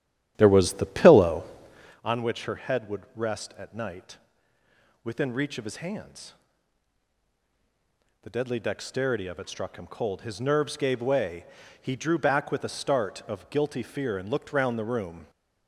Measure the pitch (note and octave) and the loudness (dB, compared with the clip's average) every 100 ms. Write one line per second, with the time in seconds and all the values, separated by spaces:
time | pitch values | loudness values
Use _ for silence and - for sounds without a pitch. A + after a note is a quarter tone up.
0 | _ _ _ - G#2 G2 F2+ - - - | _ _ _ 6 8 8 6 0 -6 8
1 | F#3 C3 E2+ D#2+ - - - - - - | 12 12 8 0 -8 -20 -20 -20 -20 -12
2 | G#2+ A#2+ A#2 G#2+ - G2+ - B2+ G#2+ G2+ | -6 -2 -2 -4 -8 -8 -4 -4 -4 -10
3 | F#2 A2 A2+ G#2 - - F#2+ G#2 A2 F2+ | -10 -6 -6 -6 -12 -16 -14 -10 -10 -10
4 | - - _ _ _ _ _ _ _ _ | -18 -20 _ _ _ _ _ _ _ _
5 | A#2 A#2 C#3 A#2+ C#3+ - A2 - E3+ G#3+ | -10 -4 -4 -2 -4 -6 -10 -10 -10 -10
6 | C#2 - - - _ _ _ _ _ _ | -14 -20 -20 -20 _ _ _ _ _ _
7 | _ _ _ _ _ _ _ _ _ _ | _ _ _ _ _ _ _ _ _ _
8 | _ _ G#2+ A#2 B2+ A#2+ G#2 G2 - C3 | _ _ -8 -6 -4 -2 -4 -6 -6 -4
9 | C3+ A2+ F#2 F2 F#2+ - F#2+ - F2 - | -2 -2 -4 -10 -12 -8 -10 -10 -16 -6
10 | A#2 F#2+ A#2 G2+ C3 D3+ C#3 - C3+ B2 | -6 -6 -10 -6 0 0 0 -2 -2 -2
11 | A#2+ C#3 F#2+ E2+ - - - - - C3 | 0 0 -2 -8 -16 -20 -20 -12 -8 -6
12 | D#3 E3 C#3 C#3+ - C#3 G#2+ - - C#3 | -2 0 2 0 -2 -6 -6 -8 -2 0
13 | G2 - - G#2 - C#3+ D3 C3 A2 - | 0 -8 -10 -10 -4 -4 -2 -4 -8 -6
14 | C3 G2 F#2+ D3 - C#3+ C3 A#2 A2 B2 | -4 -4 -4 -6 -2 0 0 -2 -4 -6
15 | F#2 E2+ E2 _ _ _ | -6 -14 -20 _ _ _